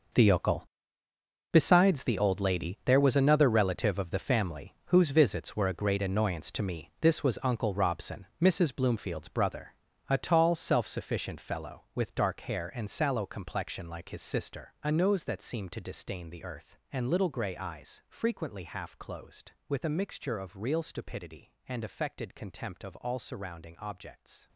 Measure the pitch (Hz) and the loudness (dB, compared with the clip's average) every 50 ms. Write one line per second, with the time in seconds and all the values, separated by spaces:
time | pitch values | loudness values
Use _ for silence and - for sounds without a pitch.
0 | _ _ _ - 113 101 92 85 - 95 85 - - _ _ _ _ _ _ _ | _ _ _ 6 8 8 8 6 4 0 0 0 -4 _ _ _ _ _ _ _
1 | _ _ _ _ _ _ _ _ _ _ - 165 - - 180 175 190 196 170 135 | _ _ _ _ _ _ _ _ _ _ 4 6 8 8 8 8 8 6 4 2
2 | - 135 107 87 104 98 95 92 98 95 92 85 80 85 98 _ _ - 127 143 | 0 -2 0 2 2 2 2 2 2 2 2 0 -2 -4 -6 _ _ 4 4 6
3 | 139 139 120 143 135 139 151 139 147 123 110 110 101 92 90 - - 107 90 98 | 6 6 4 4 6 6 6 6 6 6 6 4 4 2 2 2 0 0 0 0
4 | 95 85 - 87 - - 131 113 101 90 80 73 - - _ _ _ - - 185 | -2 -2 -2 -4 0 0 0 2 2 0 -4 -8 -10 -14 _ _ _ 4 4 4
5 | 180 143 135 160 143 113 - 85 - - - 107 101 92 90 - 104 101 101 98 | 4 6 6 4 4 6 4 -4 -6 -4 -2 0 0 0 0 0 0 0 2 2
6 | 101 92 95 107 110 98 90 80 - - - - 107 95 87 80 - _ _ _ | 0 0 0 2 0 0 0 -2 -6 -6 -4 -2 -2 -2 -4 -6 -8 _ _ _
7 | - 160 156 - - 135 113 - - 131 120 - - 107 95 98 98 90 82 - | 2 2 2 4 0 0 0 0 -2 -2 0 0 -2 -2 0 2 2 0 0 -2
8 | - - 85 - 95 _ _ _ 170 185 180 - 180 143 - - 127 127 117 107 | -4 -6 -6 -8 -12 _ _ _ 2 4 4 4 0 0 0 0 2 2 2 0
9 | - 98 82 78 - - _ 120 104 92 - 71 - - _ _ _ _ _ _ | -2 -6 -6 -6 -8 -4 _ 2 2 2 0 -6 -14 -16 _ _ _ _ _ _
10 | _ - 135 131 - - 175 160 165 170 170 - - - 151 127 113 - - 117 | _ -2 0 0 2 2 4 4 6 4 2 0 2 2 2 2 2 0 -4 -4
11 | - - 120 95 - - 85 76 - - 85 80 80 - 85 - _ _ _ 123 | -2 -4 -4 -4 -4 -6 -8 -10 -8 -8 -8 -6 -6 -10 -12 -16 _ _ _ -2
12 | 113 - _ - 110 95 87 - - - 110 92 85 - - 123 107 101 - - | -2 -2 _ 0 0 0 0 -4 -6 -6 -4 -4 -4 -6 -6 -6 -6 -4 -2 0
13 | 160 143 131 117 101 - - 104 92 - - 101 92 - - - 87 85 85 82 | 0 0 0 -2 -4 -4 -6 -10 -10 -4 -4 -4 -4 -4 -6 -8 -8 -8 -10 -10
14 | - - - 87 - - - 117 - - - 78 - - _ _ - 151 151 160 | -10 -10 -8 -6 -4 -2 -2 -2 -4 -4 -10 -12 -14 -16 _ _ -4 0 2 2
15 | 180 202 208 175 - - 104 - - - - 113 98 92 - 113 90 - 85 - | 2 2 2 0 -2 -6 -6 -4 -4 -4 -4 -4 -6 -6 -8 -8 -6 -6 -6 -6
16 | - - 101 90 85 80 82 82 - 92 78 73 - - - _ _ _ - 131 | -6 -6 -8 -8 -8 -10 -10 -10 -10 -10 -10 -12 -14 -20 -20 _ _ _ -6 -4
17 | 120 123 160 185 196 165 127 127 110 98 90 - 95 87 78 73 69 - - - | -2 0 0 0 0 -2 -2 -4 -4 -4 -4 -6 -8 -8 -8 -10 -12 -12 -14 -14
18 | _ _ - - - 233 226 - 165 123 110 98 87 - - 98 87 - - _ | _ _ -10 -4 -4 -4 -2 -4 -8 -8 -8 -10 -12 -8 -8 -8 -8 -8 -12 _
19 | - - 92 78 71 - - - - - _ _ _ _ 139 131 - 151 147 170 | -12 -10 -10 -10 -12 -14 -16 -18 -18 -18 _ _ _ _ -6 -4 -2 -2 -2 -2
20 | 202 - - - - 139 117 98 95 90 - 95 104 127 151 165 156 - - 123 | -4 -6 -8 -8 -6 -6 -4 -4 -6 -8 -8 -6 -4 -2 -2 -2 -4 -6 -8 -8
21 | - - - 104 87 80 80 80 - _ _ _ _ - 127 120 110 101 - - | -8 -8 -10 -10 -10 -12 -14 -18 -18 _ _ _ _ -10 -8 -6 -6 -8 -4 -6
22 | 156 139 _ - 123 98 - - - 98 - - 127 104 90 _ - 98 85 - | -6 -6 _ -8 -10 -10 -8 -12 -12 -12 -10 -8 -10 -10 -10 _ -12 -14 -14 -8
23 | - 123 123 123 - - 131 101 98 90 85 85 82 82 82 - 107 104 98 _ | -6 -6 -6 -4 -6 -8 -8 -8 -8 -10 -10 -12 -14 -16 -14 -10 -10 -10 -8 _
24 | - 78 - _ _ - - - - _ _ | -12 -16 -16 _ _ -14 -14 -14 -14 _ _